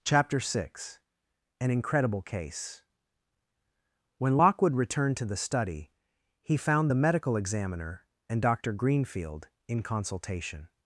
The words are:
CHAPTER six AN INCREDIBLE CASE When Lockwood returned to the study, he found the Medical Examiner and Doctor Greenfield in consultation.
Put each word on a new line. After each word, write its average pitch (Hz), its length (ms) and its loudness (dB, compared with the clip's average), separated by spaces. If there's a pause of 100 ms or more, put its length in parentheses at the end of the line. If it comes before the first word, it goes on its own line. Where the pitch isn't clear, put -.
CHAPTER 143 360 2
six - 600 -6 (640)
AN 127 80 0
INCREDIBLE 123 540 0
CASE - 600 -10 (1300)
When 135 220 2
Lockwood 175 360 6
returned 131 440 0
to 123 80 -4
the 101 100 -2
study, 92 560 -4 (500)
he 156 160 0
found 151 340 2
the 131 60 4
Medical 143 400 2
Examiner 92 680 -4 (240)
and 117 120 0
Doctor 117 320 0
Greenfield 101 760 -2 (180)
in 117 140 -2
consultation. 95 880 -6 (160)